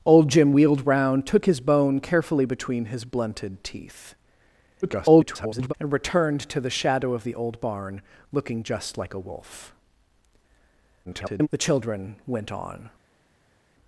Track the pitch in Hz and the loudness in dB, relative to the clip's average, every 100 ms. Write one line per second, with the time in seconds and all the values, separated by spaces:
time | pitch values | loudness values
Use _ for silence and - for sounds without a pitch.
0 | - 160 151 160 143 143 151 147 131 135 | 8 8 8 6 6 6 6 4 2 2
1 | 135 135 135 208 196 143 131 147 139 139 | 2 0 2 2 2 0 2 2 2 0
2 | - 170 - 151 127 127 - 120 107 117 | 0 -2 0 0 0 -2 -4 -4 -4 -8
3 | 120 123 110 107 104 98 - 104 - - | -6 -6 -4 -6 -12 -12 -14 -14 -16 -20
4 | - - _ _ _ _ _ _ - 104 | -20 -20 _ _ _ _ _ _ -6 0
5 | 160 160 156 - 110 110 131 147 147 139 | 8 8 8 -6 -8 -6 -6 -6 -4 -4
6 | - 180 156 143 - 147 123 - 156 131 | 0 0 0 -2 -4 -6 -4 -2 0 0
7 | 131 120 120 113 117 113 120 101 98 98 | -2 -4 -6 -6 -8 -6 -8 -6 -10 -12
8 | _ - _ 143 135 113 110 110 - - | _ -20 _ -6 -4 -8 -6 -6 -6 -8
9 | 92 98 95 - - - - _ _ _ | -8 -10 -12 -14 -16 -20 -20 _ _ _
10 | _ _ _ _ _ _ _ _ _ _ | _ _ _ _ _ _ _ _ _ _
11 | 92 - 90 101 151 147 - 139 113 104 | -16 -12 -10 -2 -2 -2 0 0 -2 -8
12 | 95 101 - 120 101 98 90 92 113 _ | -10 -14 -8 -8 -6 -10 -10 -14 -18 _
13 | _ _ _ _ _ _ _ _ | _ _ _ _ _ _ _ _